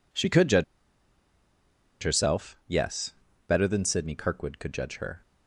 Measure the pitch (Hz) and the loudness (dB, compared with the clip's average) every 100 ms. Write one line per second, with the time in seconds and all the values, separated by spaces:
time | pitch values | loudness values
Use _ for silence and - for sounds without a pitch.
0 | _ - - 165 180 95 - _ _ _ | _ -4 2 4 6 4 2 _ _ _
1 | _ _ _ _ _ _ _ _ _ _ | _ _ _ _ _ _ _ _ _ _
2 | 82 - 76 80 - - - 85 - - | -2 0 0 0 -4 -20 -2 -2 -2 -6
3 | - _ _ _ _ 85 98 101 92 92 | -10 _ _ _ _ 2 2 0 0 -2
4 | 78 76 - 85 71 - 78 67 65 - | -4 -4 -4 -4 -8 -8 -10 -8 -8 -8
5 | - 82 _ _ | -10 -12 _ _